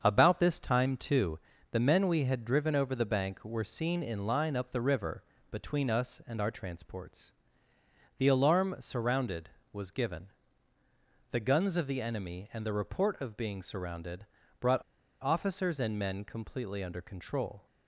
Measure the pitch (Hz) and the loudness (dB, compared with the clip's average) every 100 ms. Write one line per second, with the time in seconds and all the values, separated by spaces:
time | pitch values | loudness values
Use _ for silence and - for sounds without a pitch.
0 | - 104 156 180 175 - - 127 131 131 | 4 8 6 8 4 2 0 2 2 0
1 | - 139 90 78 _ _ _ 117 123 180 | 2 4 4 0 _ _ _ 2 4 4
2 | 190 165 131 127 113 139 151 147 131 127 | 4 2 2 0 2 2 4 2 0 0
3 | 107 104 95 95 107 113 104 - 165 175 | 2 2 0 -4 -6 -4 -4 -4 -2 -2
4 | 143 104 101 131 160 131 - 123 123 131 | -2 -2 0 0 0 -2 -2 -2 2 0
5 | 85 - _ _ _ 107 - 147 135 113 | -2 -6 _ _ _ -10 -4 -2 2 0
6 | 123 - - 113 104 - 92 85 - 92 | -2 -10 -8 -4 -4 -4 -8 -8 -10 -12
7 | 82 - - _ _ _ _ _ _ _ | -10 -16 -18 _ _ _ _ _ _ _
8 | _ _ 135 131 139 180 190 - - 123 | _ _ 4 6 6 4 2 -4 -6 -2
9 | 117 131 123 85 80 - _ 104 92 - | 0 0 0 -4 -8 -20 _ -8 -6 -4
10 | 113 82 98 _ _ _ _ _ _ _ | -4 -4 -12 _ _ _ _ _ _ _
11 | _ _ _ 123 110 147 196 170 139 131 | _ _ _ -2 2 2 2 0 -2 -2
12 | 113 113 92 87 104 113 107 104 101 - | -2 -4 -4 -8 -8 -6 -2 -2 -2 0
13 | 202 - 127 104 107 98 - 101 87 85 | -2 -2 -8 -4 -6 -4 -6 -6 -6 -6
14 | 85 90 104 _ _ _ 123 127 - _ | -8 -10 -12 _ _ _ 0 0 -2 _
15 | _ _ 135 165 196 - 185 139 113 104 | _ _ -2 0 -2 -2 -4 0 -2 0
16 | 98 95 104 113 110 131 107 101 92 87 | -2 -4 -8 -10 -8 -8 -6 -4 -4 -6
17 | - 95 - 143 107 101 _ _ | -8 -12 -4 -4 -4 -8 _ _